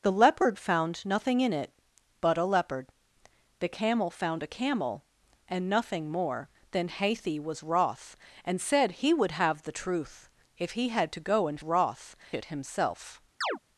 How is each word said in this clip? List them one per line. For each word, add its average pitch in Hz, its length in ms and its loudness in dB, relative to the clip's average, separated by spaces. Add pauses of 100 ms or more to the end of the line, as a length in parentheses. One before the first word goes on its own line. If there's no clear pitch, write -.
The 202 80 4
leopard 233 460 6
found 170 480 0
nothing 220 360 0
in 247 120 2
it 143 180 -2 (500)
but 165 160 4
a 170 80 2
leopard. 170 440 0 (680)
The 180 100 -2
camel 220 400 0
found 165 320 -4
a 151 120 -10
camel, 208 520 -2 (420)
and 185 220 -4
nothing 196 400 -2
more. 151 400 -4 (220)
Then 175 180 -2
Hathi 196 500 -2
was 151 220 -6
wroth, 156 560 0 (260)
and 180 160 -2
said 269 440 2
he 294 100 4
would 220 180 2
have 156 300 0
the - 160 -10
truth, - 520 -6 (280)
if - 140 -6
he 247 180 -2
had 220 220 0
to - 80 -10
go 190 280 0
and 147 140 -6
wroth 156 560 -2 (180)
it 117 100 -6
himself. - 800 -6 (540)